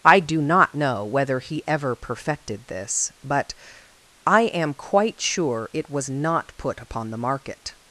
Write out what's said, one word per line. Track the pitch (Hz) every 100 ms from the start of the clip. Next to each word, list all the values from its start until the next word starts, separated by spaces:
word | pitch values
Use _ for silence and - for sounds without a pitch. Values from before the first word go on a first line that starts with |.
I | 160 190
do | 151 160
not | 143 180 -
know | 143 143 107
whether | 104 135 135 131
he | - 156 -
ever | 151 143
perfected | 120 - 117 - 147 - 104 -
this, | 92 98 - - _
but | 135 143 - - - - - _ _ _
I | - 208
am | 233 175 156
quite | 143 - 196 220 -
sure | - - 156 113 107
it | 156 156
was | 143 135
not | 135 160 165 - -
put | 135 -
upon | 120 117 110
the | 113
market. | 120 135 - - - - _